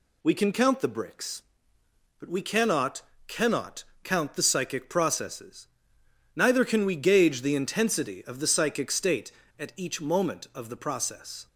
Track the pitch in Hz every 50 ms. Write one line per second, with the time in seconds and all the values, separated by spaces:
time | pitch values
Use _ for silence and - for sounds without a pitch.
0 | _ _ _ _ - 156 175 - 202 202 190 - 247 269 262 - - 127 107 113
1 | 98 - - - - - - - _ _ _ _ _ _ _ _ _ _ _ _
2 | _ _ _ _ - - 170 196 - - 196 214 233 226 175 143 127 135 - -
3 | - _ - - - - - - 214 240 196 131 92 87 - - - _ _ -
4 | _ - 185 175 151 143 - - - - - 143 131 - - 127 - _ - 175
5 | 165 156 - - 110 92 - - 95 95 - - - _ _ _ _ _ _ _
6 | _ _ _ _ _ _ _ 156 190 240 247 262 233 - 226 220 202 196 185 147
7 | 127 180 202 196 175 160 139 123 123 143 147 139 139 - - 196 226 220 - 170
8 | 139 107 95 90 - - 127 127 156 143 - 180 160 147 - - 131 - - -
9 | - 185 160 110 - - _ - _ _ _ - 151 - _ - 185 170 - -
10 | 156 143 170 196 196 156 107 - - - _ 135 120 110 120 - - 147 139 120
11 | - - 107 - - - - - - _ _